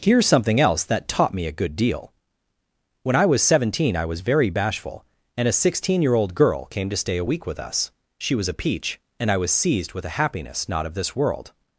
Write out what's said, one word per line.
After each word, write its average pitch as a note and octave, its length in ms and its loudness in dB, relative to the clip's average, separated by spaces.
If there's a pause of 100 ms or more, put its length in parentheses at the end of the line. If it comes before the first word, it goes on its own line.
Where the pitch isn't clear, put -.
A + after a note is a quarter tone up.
Here's A3+ 220 6
something A2+ 340 4
else G2 260 2
that - 220 -2
taught - 240 2
me F#2 140 -4
a D#2 60 -4
good D2+ 240 -4
deal. G2 360 -2 (920)
When B2+ 120 0
I F3+ 120 4
was C#3 160 4
seventeen C3 520 2
I E2 100 0
was E2 160 -4
very B2 280 2
bashful, G2 560 -4 (320)
and A#2+ 100 0
a A#2 40 2
sixteen F3+ 500 0
year B2+ 140 4
old G#2 180 2
girl F2 360 -2
came G2 200 -4
to G2+ 60 -4
stay F2+ 220 -2
a F2 80 -2
week E3 200 -4
with D#2 140 -6
us. - 320 -6 (260)
She - 160 -4
was G2 140 0
a F2 60 -4
peach, - 440 -6 (220)
and A2+ 100 -2
I G2 60 2
was F2+ 160 0
seized A2 400 0
with F2 140 -8
a E2 100 -8
happiness - 540 -4
not D#2+ 160 -2
of D#2+ 80 -8
this F#2+ 240 -6
world. A#2 340 -2 (260)